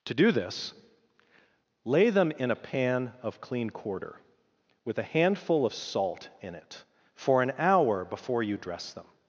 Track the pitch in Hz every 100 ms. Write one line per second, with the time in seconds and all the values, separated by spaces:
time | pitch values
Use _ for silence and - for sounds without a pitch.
0 | - 120 214 135 90 - - - - _
1 | _ _ _ _ _ _ _ _ - 143
2 | 226 196 165 151 123 110 - 135 127 127
3 | 127 110 110 - - 123 113 - 110 95
4 | 82 - _ _ _ _ _ _ - 110
5 | 107 160 175 202 - 160 117 - - 110
6 | 95 82 - - 98 87 _ - _ _
7 | _ - - 131 127 135 165 196 131 98
8 | 90 104 - 120 107 101 92 87 - -
9 | - _